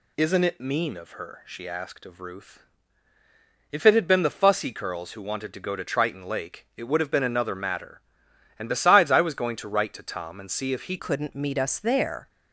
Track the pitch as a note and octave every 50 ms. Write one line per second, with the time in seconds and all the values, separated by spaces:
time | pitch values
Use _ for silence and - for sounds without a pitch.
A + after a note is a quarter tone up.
0 | _ _ _ - D#3 D#3+ F#3 F3+ F3+ F3 - _ B2+ C3 C#3 D#3 F3 D3+ G2+ F2
1 | E2+ - - - F2+ E2+ - - - - - - F2+ F2 F2 F2+ F#2 - - -
2 | - F#2+ F2 F2 F2+ F2 F2 G2 - - - - - _ _ _ _ _ _ _
3 | _ _ _ _ _ _ _ _ _ _ _ _ _ _ - D3+ - G#3+ G#3 A3+
4 | F#3 D#3+ F#3 F#3+ F3 D3 - - - G3 F#3+ - - C3 G#2+ - G#2 F#2 F2+ F2
5 | F2+ - - A#2 G2 G2+ G#2+ G#2 G#2+ G2+ - G2+ F#2 G#2 G2+ F#2 F2+ - - B2
6 | A2+ A#2 D#2 F#2+ F#2 F#2 G#2+ G2+ E2+ - - - _ _ _ - A#2 A#2 C#3+ D#3+
7 | D#3+ C#3 - C#3+ C3+ B2 A#2+ A#2+ A#2+ A2 F#2+ F#2+ G2 F#2+ F#2 F2 - - - -
8 | _ _ _ _ _ _ _ _ _ _ _ _ - A#2 B2 - - F3 F#3+ G3+
9 | F3 C#3 C3 D3 F3 E3+ C#3+ - B2 A#2+ A#2 - - G#2 G#2 G#2 G#2+ G#2+ - -
10 | G#2+ - - - E2+ E2 F2 G2+ G2 F#2+ - - C3+ C3 C3 B2 - - F#3 F3+
11 | - - D#3 C#3 D3 D3 - C#3 C#3+ C#3+ C#3 C3+ C3 C#3 - - - A3 C4 B3+
12 | D3 E2 D#2 A#1 - _ _ _ _ _